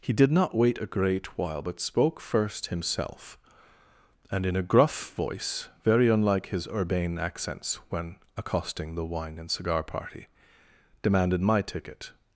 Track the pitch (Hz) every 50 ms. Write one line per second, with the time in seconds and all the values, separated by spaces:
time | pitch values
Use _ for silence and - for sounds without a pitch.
0 | - - 113 113 135 135 151 180 185 - - 110 117 120 117 - 110 - - 98
1 | 95 95 95 95 - - - - 87 82 78 73 73 87 87 - - - - 117
2 | 131 160 160 - - - - 110 107 104 - - - - 90 85 85 - - -
3 | 78 - - - - - - _ _ _ - - - - - _ _ _ _ _
4 | _ _ _ _ _ _ 98 98 92 95 87 95 90 92 - 117 143 156 - -
5 | - - - - 85 - - 98 - - - - - - _ _ _ 110 110 120
6 | 127 117 113 107 107 104 98 95 - - - 90 82 - 101 107 92 85 92 90
7 | 87 85 85 82 82 87 - - - - 80 - - - - - - _ - 85
8 | 85 82 90 _ _ _ _ - - - - 87 82 - - - 80 78 82 82
9 | 82 82 85 80 80 80 80 80 82 82 - - 87 87 82 80 80 - - -
10 | - - - - - _ _ _ _ _ _ _ _ _ _ _ _ _ _ _
11 | - 107 98 95 92 90 92 87 92 104 110 104 95 - - 85 - - - _
12 | - - - _ _ _ _